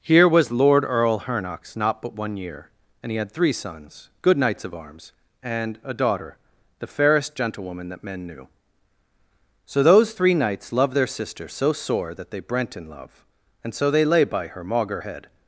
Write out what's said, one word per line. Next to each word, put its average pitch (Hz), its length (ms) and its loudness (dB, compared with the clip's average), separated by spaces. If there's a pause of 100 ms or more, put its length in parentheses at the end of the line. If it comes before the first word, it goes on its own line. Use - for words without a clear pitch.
Here 165 240 6
was 165 220 4
Lord 139 340 4
Earl 117 380 0
Hernox 95 560 -8
not 110 240 -2
but 120 140 -10
one 107 200 -6
year, 85 340 -10 (340)
and 120 80 -8
he 113 80 -4
had 104 120 -6
three 160 220 0
sons, 80 560 -12 (140)
good 180 140 6
knights 120 280 0
of 90 80 -8
arms, 80 380 -16 (320)
and 113 400 -6
a 135 100 -8
daughter, 104 440 -2 (420)
the 117 80 -8
fairest 147 480 2
gentlewoman 90 540 -6
that 90 140 -12
men 95 220 -10
knew. 73 220 -14 (1200)
So 139 160 2
those 202 300 6
three 185 200 2
knights 117 400 -2
loved 127 220 2
their 135 100 4
sister 98 420 -10
so 139 240 -2
sore 95 440 -4
that 92 160 -12
they 101 80 -8
brent 123 360 -4
in 82 140 -12
love, 69 340 -18 (400)
and - 120 -10
so 143 160 0
they 151 120 4
lay 160 200 4
by 95 240 -2
her, 92 160 -14
maugre 101 380 -2
head. 87 300 -12 (180)